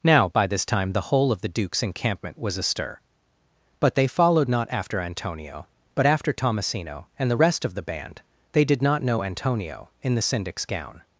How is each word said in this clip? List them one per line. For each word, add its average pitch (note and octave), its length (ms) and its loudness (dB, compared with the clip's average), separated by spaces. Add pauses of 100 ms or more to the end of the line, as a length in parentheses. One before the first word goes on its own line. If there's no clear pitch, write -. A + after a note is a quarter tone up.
Now C#3 260 6
by G2+ 180 2
this G2 180 -2
time F#2+ 280 0
the G2 80 0
whole C3+ 300 2
of G2+ 100 -2
the F#2 80 -4
Duke's F#2+ 340 -2
encampment F#2+ 540 -4
was G2+ 200 -4
astir; - 440 -4 (800)
but C#3+ 160 2
they C3+ 120 4
followed E3 420 4
not A#2+ 240 0
after G2+ 280 -2
Antonio, D#2+ 680 -8 (260)
but C3+ 120 2
after D3+ 260 2
Tommasino G2 760 -4 (120)
and C3 120 0
the A#2+ 80 2
rest D#3 300 2
of F#2 80 -4
the F#2+ 80 -6
band; D#2 400 -10 (300)
they D3+ 120 4
did C3+ 180 2
not C#3+ 200 2
know A#2 220 0
Antonio F#2+ 680 -4 (120)
in B2+ 120 0
the A#2 80 2
Syndic's G2+ 460 -4
gown. E2 360 -8 (180)